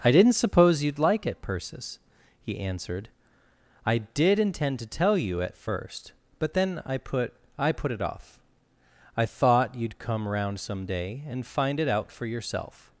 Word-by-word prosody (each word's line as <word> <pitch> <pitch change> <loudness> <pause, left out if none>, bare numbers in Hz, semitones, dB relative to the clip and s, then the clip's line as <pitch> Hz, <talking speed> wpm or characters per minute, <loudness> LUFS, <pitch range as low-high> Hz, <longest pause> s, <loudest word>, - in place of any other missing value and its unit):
"I 120 - +8
didn't 200 - +9
suppose 175 -9 +6
you'd 145 -1 -1
like 185 +8 +3
it, - - -3
Persis," 90 -4 -7 0.4
he - - -6
answered. 95 +2 -5 0.8
"I 115 +1 +3
did 150 - +3
intend 150 - 0
to 115 - -8
tell 195 - +3
you 90 - -1
at 90 - -5
first, - - -7 0.3
but 155 -1 -2
then 185 -2 +1
I 130 0 -2
put 125 -2 -3 0.2
I - - +3
put - - -4
it - - -6
off. - - -6 0.8
I 115 - +3
thought 125 +1 +4
you'd 115 -3 -6
come 110 -3 -3
round 100 -1 -2
some 95 -1 -6
day, 95 +7 -5
and 125 -2 -6
find 140 +3 -1
it 160 - +1
out 105 -2 0
for 120 - -8
yourself." 115 -3 -6
120 Hz, 175 wpm, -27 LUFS, 105-155 Hz, 0.8 s, didn't